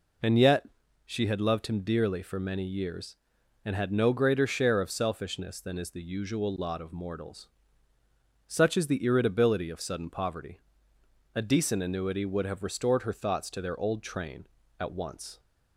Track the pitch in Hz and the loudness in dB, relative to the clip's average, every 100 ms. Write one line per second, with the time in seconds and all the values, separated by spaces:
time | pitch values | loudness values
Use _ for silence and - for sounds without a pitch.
0 | _ _ 113 117 131 143 - _ _ _ | _ _ 4 8 8 6 0 _ _ _
1 | _ - 107 101 107 110 - 107 95 113 | _ -2 0 2 2 0 0 -2 2 2
2 | 110 90 - 98 95 95 92 95 92 90 | 2 0 -6 -4 -4 -4 -4 -4 -4 -6
3 | - - _ _ _ _ 110 98 98 101 | -14 -18 _ _ _ _ -6 -2 0 4
4 | 117 123 135 135 135 - 127 107 92 - | 4 4 2 4 2 2 4 4 0 -2
5 | 113 107 95 - 90 - 98 90 87 90 | -2 -2 -6 -6 -8 -10 -8 -6 -6 -10
6 | 85 95 98 110 104 95 87 85 82 87 | -8 -6 -4 -2 -2 -2 -4 -4 -8 -8
7 | 87 80 78 - - _ _ _ _ _ | -8 -8 -12 -16 -20 _ _ _ _ _
8 | _ _ _ _ _ - 160 190 147 143 | _ _ _ _ _ 2 2 2 0 0
9 | 123 127 117 92 117 104 82 80 - 87 | 4 4 4 4 4 4 -2 -8 -8 -6
10 | 85 - 92 85 76 - _ _ _ _ | -6 -4 -4 -4 -14 -18 _ _ _ _
11 | _ _ _ 123 107 135 - 104 90 92 | _ _ _ -8 2 2 2 0 0 -2
12 | 95 95 98 101 98 98 101 - 123 127 | -2 -2 -2 -2 -2 -4 -6 -2 2 2
13 | 113 98 107 87 - - 90 87 104 110 | 0 -4 -2 -2 -4 -6 -6 -2 -2 -2
14 | - 92 80 67 - _ _ _ 92 87 | -6 -6 -6 -10 -18 _ _ _ -6 -4
15 | 80 - - - _ _ _ | -8 -8 -16 -18 _ _ _